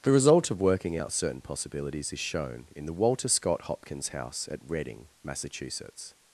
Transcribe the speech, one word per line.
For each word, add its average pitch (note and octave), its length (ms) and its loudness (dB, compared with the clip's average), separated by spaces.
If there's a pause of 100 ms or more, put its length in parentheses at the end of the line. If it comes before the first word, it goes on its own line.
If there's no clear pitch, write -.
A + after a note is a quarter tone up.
The C3+ 80 6
result C#3+ 380 8
of F2+ 100 -2
working F#2 380 2
out D#2+ 160 -4
certain C2 300 -2
possibilities D2 720 -6
is C#2+ 60 -8
shown B1 540 -6
in D2 120 -10
the D#2+ 80 -6
Walter A#2 340 2
Scott - 360 2
Hopkins - 460 -8
house B1+ 400 -8
at - 160 -8
Reading, B1+ 440 -6 (140)
Massachusetts. - 920 -10 (200)